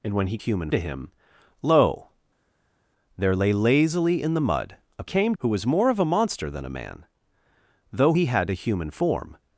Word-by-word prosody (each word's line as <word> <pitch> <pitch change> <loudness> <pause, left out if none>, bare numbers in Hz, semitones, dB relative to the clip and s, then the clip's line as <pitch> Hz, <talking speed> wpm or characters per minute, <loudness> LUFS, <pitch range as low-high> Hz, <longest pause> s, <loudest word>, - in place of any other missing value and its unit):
And 105 - -5
when 100 -2 0
he 110 +4 -5
human 95 -10 -4
to - - +1
him, 65 -1 -9 0.5
lo, - - +3 1.1
there 95 0 +1
lay 100 +2 +2
lazily 155 +11 +2
in 160 +2 -1
the 160 - 0
mud 140 - -2 0.2
a - - -10
came 205 +4 +1
who 125 - -2
was 105 -1 -2
more 195 - +3
of 235 -6 -1
a - - +4
monster 175 - -1
than 70 -1 -9
a 65 - -10
man, 65 -2 -12 0.9
though 145 +5 +4
he 175 +1 +2
had 120 -5 0
a 95 -2 -3
human 90 -10 -4
form. - - -3
115 Hz, 190 wpm, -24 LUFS, -, 1.1 s, a